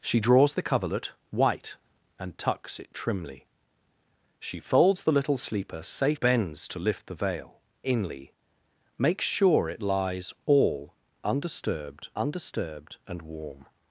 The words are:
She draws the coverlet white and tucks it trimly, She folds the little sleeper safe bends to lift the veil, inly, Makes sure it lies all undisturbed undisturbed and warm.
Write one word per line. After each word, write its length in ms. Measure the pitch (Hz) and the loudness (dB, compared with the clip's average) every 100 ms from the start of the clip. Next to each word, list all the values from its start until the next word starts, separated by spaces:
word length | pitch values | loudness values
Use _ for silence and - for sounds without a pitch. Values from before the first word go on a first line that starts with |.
She 180 | - 120 | 0 2
draws 360 | 107 127 143 | 6 8 6
the 80 | - | 2
coverlet 480 | - 123 90 98 - - _ | 0 0 0 -4 -6 -16 _
white 480 | 107 131 95 - - _ _ _ _ | 2 2 2 -10 -18 _ _ _ _
and 180 | 92 - | -10 -4
tucks 420 | - 98 - - | -4 -4 -8 -14
it 120 | - | -14
trimly, 540 | - - 98 76 67 _ _ _ _ _ _ _ _ _ _ | -6 -4 -4 -4 -12 _ _ _ _ _ _ _ _ _ _
She 200 | - 87 | -10 -10
folds 440 | - 131 180 185 | 2 6 6 4
the 80 | - | 2
little 260 | 139 135 135 | 2 2 -2
sleeper 460 | - 104 98 80 | 0 -4 -4 -8
safe 360 | - - 139 | -8 -2 -2
bends 540 | 151 123 123 90 76 - | 2 2 2 0 -4 -10
to 120 | - | -2
lift 260 | 98 98 - | -2 -2 -8
the 80 | |
veil, 480 | 85 98 85 65 _ _ _ | -4 -2 -4 -8 _ _ _
inly, 500 | - 123 92 69 67 _ _ _ _ _ _ - | -2 0 -2 -6 -12 _ _ _ _ _ _ 0
Makes 280 | 135 190 - | 0 0 -4
sure 420 | - 190 143 82 | 2 4 4 2
it 140 | 85 | -4
lies 500 | 98 98 95 92 90 - - | -2 0 0 -4 -8 -10 2
all 480 | 143 104 73 73 _ _ _ 104 | 4 4 0 -10 _ _ _ -2
undisturbed 840 | 135 170 - - 80 73 71 - 104 | -2 -2 -4 -4 -4 -6 -12 -12 -4
undisturbed 800 | 123 165 - - 85 76 76 - - | -4 -4 -6 -6 -6 -8 -14 -20 -10
and 140 | 87 | -10
warm. 440 | 80 78 76 69 67 _ _ | -8 -10 -10 -12 -20 _ _